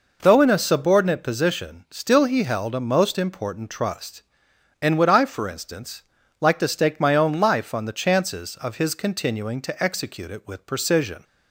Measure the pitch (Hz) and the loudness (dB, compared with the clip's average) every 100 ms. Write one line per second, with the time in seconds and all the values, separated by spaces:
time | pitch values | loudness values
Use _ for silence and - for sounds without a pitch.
0 | _ _ 180 240 285 196 - 151 151 196 | _ _ 6 6 6 2 0 0 4 4
1 | 185 151 - 113 170 170 82 82 _ - | 2 -2 -4 -2 -2 -2 -10 -16 _ -12
2 | - 269 262 262 156 107 107 127 120 135 | 2 4 4 0 -2 -2 -4 -4 0 2
3 | 202 - 92 - 101 95 110 - 110 87 | 2 0 -6 -6 -8 -8 -12 -6 -6 -6
4 | - - _ _ _ _ _ _ 151 160 | -16 -20 _ _ _ _ _ _ 0 2
5 | 170 208 269 - 101 80 - 85 123 - | 6 6 4 -4 -8 -8 -14 -14 -14 -16
6 | _ _ _ _ 156 170 151 - 156 151 | _ _ _ _ 2 2 -2 0 0 2
7 | 143 147 156 156 214 151 - 117 110 - | 2 4 2 2 0 0 -4 -6 -6 -4
8 | 180 185 185 87 87 - 123 - 160 - | 0 0 0 -10 -12 -10 -10 -4 -4 -2
9 | 202 190 135 107 107 127 - - 185 - | -4 -2 -4 -4 -4 -6 -8 -4 -4 -4
10 | 127 - 82 101 - 95 - 131 - 170 | -10 -10 -12 -12 -12 -14 -8 -6 0 0
11 | 120 78 _ _ _ | 0 -10 _ _ _